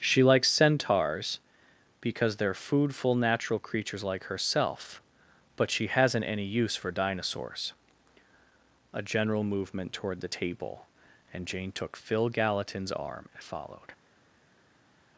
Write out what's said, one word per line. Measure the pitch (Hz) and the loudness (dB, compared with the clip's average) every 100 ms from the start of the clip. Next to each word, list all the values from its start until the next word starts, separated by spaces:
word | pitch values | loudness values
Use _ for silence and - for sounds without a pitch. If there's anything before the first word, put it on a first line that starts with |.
She | - 135 | 4 6
likes | 131 131 - | 8 8 6
Centaurs | - 151 151 - 98 78 82 - - _ _ _ _ _ _ | 6 6 6 2 2 2 -2 -6 -8 _ _ _ _ _ _
because | 120 - 117 104 | -6 0 0 2
they're | 104 | -2
foodful | 95 - 143 143 131 127 | -2 0 2 2 2 2
natural | 123 117 117 - 110 | 4 4 2 0 -4
creatures | - 110 104 98 | -2 -4 -4 -6
like | 101 95 | -4 -4
herself, | - 95 - 151 98 - - - _ _ _ _ _ - | -6 -4 0 0 0 -4 -14 -18 _ _ _ _ _ -2
but | 110 | 0
she | - | 0
hasn't | 110 131 131 127 82 | 0 2 4 2 -2
any | 107 | -4
use | 98 113 113 | -2 0 0
for | - 92 | -2 -4
Dinosaurs!" | 87 95 92 - - 64 - - - _ _ _ _ _ _ _ _ _ _ _ | -2 -2 -2 -6 -8 -8 -8 -10 -12 _ _ _ _ _ _ _ _ _ _ _
A | 113 | -8
general | 104 110 107 107 | -2 0 2 0
movement | 104 101 95 98 90 | 0 -2 -2 -6 -8
toward | - 98 90 | -6 -6 -6
the | 90 | -8
table, | - 90 87 50 - - _ - - _ | -4 -4 -4 -10 -12 -18 _ -20 -20 _
and | 92 | -12
Jane | 87 92 92 | -8 -6 -8
took | - 90 - | -8 -10 -10
Phil | - 110 117 | -2 0 2
Gallatin's | 117 110 101 101 101 95 | 2 0 0 -4 -6 -6
arm | - 71 - - | -6 -6 -10 -16
and | - | -20
followed. | - 85 69 - - - _ _ _ _ _ _ _ _ _ _ _ | -10 -10 -10 -14 -18 -20 _ _ _ _ _ _ _ _ _ _ _